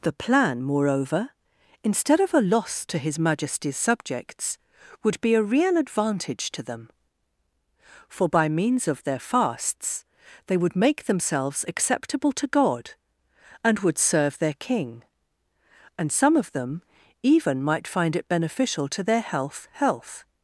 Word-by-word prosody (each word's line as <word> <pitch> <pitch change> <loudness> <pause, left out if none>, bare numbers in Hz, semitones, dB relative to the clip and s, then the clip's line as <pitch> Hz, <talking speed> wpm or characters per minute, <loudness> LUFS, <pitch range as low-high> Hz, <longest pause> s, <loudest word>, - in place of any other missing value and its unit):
The 165 - -1
plan, 240 - +2
moreover, 140 - 0 0.5
instead 250 - +3
of 390 -2 +2
a 305 - +6
loss 225 +2 0
to 175 - -3
his 155 +1 -4
majesty's 150 -3 -1
subjects, 235 0 -2 0.5
would 215 -1 0
be 230 -1 +4
a 220 - +4
real 320 - +3
advantage 210 - -2
to - - -7
them; 115 -2 -11 1.2
for 180 - 0
by 160 -1 +3
means 210 +9 +1
of 145 -5 -2
their 135 -3 -3
fasts 250 - -1 0.4
they 185 - +2
would 175 -1 0
make 260 +10 +3
themselves 145 - -1
acceptable 280 - 0
to 290 +2 -3
God 285 +10 +1 0.7
and 225 -2 +3
would 170 -6 0
serve 145 -4 +3
their 155 -3 -1
king, 135 - -5 0.9
and 160 -4 -2
some 290 - +5
of 255 - -2
them 140 +5 -6 0.4
even 265 - +4
might 155 +3 -1
find 175 -3 -1
it 175 - -4
beneficial 165 - -1
to 195 +7 -4
their 225 +3 +2
health 140 -7 -6
health. - - -2
175 Hz, 145 wpm, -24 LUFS, 150-245 Hz, 1.2 s, a